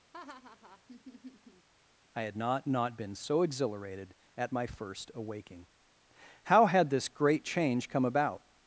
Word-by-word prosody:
I 115 - -5
had 105 -1 -7
not 125 +5 -2
not 120 -3 -1
been 100 -3 -9
so 150 - 0
exhilarated 100 - -4 0.2
at 125 +1 -4
my 120 -1 -2
first 100 -3 -11
awaking. 105 -6 -12 0.8
How 215 +5 +9
had 180 -7 +4
this 135 -2 0
great 150 +1 +2
change 130 -8 0
come 135 -2 +1
about 145 +4 0
120 Hz, 125 wpm, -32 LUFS, 105-145 Hz, 0.8 s, How